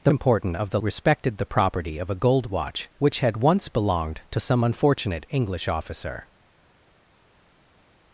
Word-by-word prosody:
The 140 - +6
important 110 - +2
of 105 0 -4
the 105 - 0
respected 130 +3 +1
the - - -3
property 90 -6 -1
of - - -7
a 100 - -2
gold 125 +4 +2
watch, 75 -7 -4
which 145 0 +2
had 115 -3 0
once 175 +7 +5
belonged 85 -6 -2
to - - -2
some 125 -2 +3
unfortunate 115 - +1
English 100 -11 -2
officer. 80 -1 -5
105 Hz, 145 wpm, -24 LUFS, 90-130 Hz, -, The